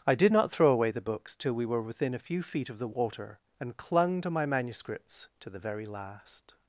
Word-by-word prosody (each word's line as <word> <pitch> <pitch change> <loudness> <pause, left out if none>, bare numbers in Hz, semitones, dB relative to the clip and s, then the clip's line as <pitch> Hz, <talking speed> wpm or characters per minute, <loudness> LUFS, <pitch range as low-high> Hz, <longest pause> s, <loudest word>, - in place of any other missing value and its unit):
I 135 - +7
did 205 +7 +6
not 220 0 +5
throw 155 -4 +7
away 115 -3 +3
the - - -5
books 110 -1 -6
till 135 - -2
we 120 0 -2
were 115 0 -1
within 115 +4 -3
a 125 - -4
few 175 +7 -4
feet 145 -6 -5
of 115 -4 -12
the 125 - -4
water, 110 -2 -4 0.2
and 120 -3 -8
clung 175 +1 +2
to 180 - -3
my 160 -3 0
manuscripts 130 -6 -5
to - - -12
the - - -12
very 110 0 -6
last. 100 -1 -13
120 Hz, 235 wpm, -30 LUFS, 110-155 Hz, 0.2 s, I